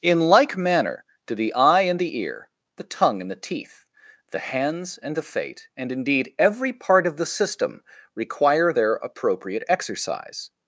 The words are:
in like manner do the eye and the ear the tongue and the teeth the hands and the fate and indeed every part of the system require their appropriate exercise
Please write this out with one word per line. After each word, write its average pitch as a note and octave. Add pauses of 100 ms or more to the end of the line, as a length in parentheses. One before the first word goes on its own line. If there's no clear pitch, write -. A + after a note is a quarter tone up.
in F3
like F#3+
manner E3+ (220)
do A#2+
the A2
eye D3+
and F3+
the E3+
ear C2+ (260)
the -
tongue A#2+
and F#2
the F#2+
teeth - (460)
the -
hands D3+
and D3+
the D#3+
fate D2+ (100)
and B2+
indeed C3
every A#3+
part F#3
of D#3
the E3
system - (320)
require D3
their A2
appropriate G2
exercise - (160)